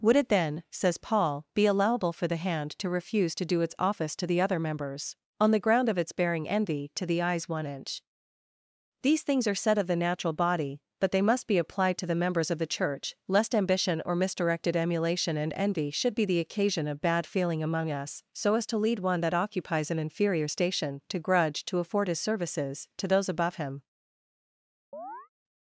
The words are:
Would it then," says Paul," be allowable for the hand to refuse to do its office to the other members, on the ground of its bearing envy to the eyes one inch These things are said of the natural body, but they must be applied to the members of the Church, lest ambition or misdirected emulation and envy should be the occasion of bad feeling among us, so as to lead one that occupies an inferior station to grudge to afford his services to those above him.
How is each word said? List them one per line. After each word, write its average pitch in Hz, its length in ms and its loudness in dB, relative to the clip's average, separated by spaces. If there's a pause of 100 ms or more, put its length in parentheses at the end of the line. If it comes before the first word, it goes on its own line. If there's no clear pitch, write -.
Would 220 140 6
it 285 140 4
then," 165 420 0
says - 260 0
Paul," 156 560 0
be 208 140 4
allowable 202 440 2
for 170 160 -4
the 165 140 -2
hand 160 380 -2
to 185 100 -4
refuse 180 460 0
to - 100 -4
do 170 160 0
its 165 180 0
office 180 380 -2
to 180 100 -4
the 170 140 2
other 190 180 2
members, 147 600 -6 (240)
on 214 100 6
the 214 80 4
ground 233 300 2
of 190 80 0
its 165 160 -2
bearing 170 340 0
envy 156 460 -2
to 185 120 -6
the 170 140 0
eyes 175 300 -2
one 160 160 -4
inch 139 360 -10 (1000)
These 302 220 2
things 269 220 0
are 202 120 0
said 214 200 2
of 185 100 0
the 175 100 2
natural 175 340 0
body, 156 480 -2 (200)
but 185 120 2
they 190 80 2
must 220 280 2
be 196 100 2
applied 185 400 0
to 185 80 -6
the 170 100 0
members 170 340 0
of 160 100 -2
the 165 60 0
Church, - 520 -4 (100)
lest 202 260 2
ambition 185 520 2
or 175 100 0
misdirected 175 580 0
emulation 170 600 0
and 151 160 -2
envy 175 380 0
should 220 260 -2
be 220 80 2
the 180 160 2
occasion 185 480 0
of 151 140 -4
bad 170 240 0
feeling 170 360 0
among 160 300 -2
us, 143 400 -8
so 208 220 2
as 226 140 0
to 226 100 -2
lead 220 220 2
one 180 200 2
that 165 140 0
occupies 170 560 -2
an 160 100 0
inferior 160 480 0
station 147 640 -2
to 185 100 -6
grudge 165 480 2
to 180 140 0
afford 196 280 0
his 170 120 -2
services 165 680 -4 (100)
to 190 100 -4
those 190 200 4
above 175 280 -2
him. 139 260 -6 (1800)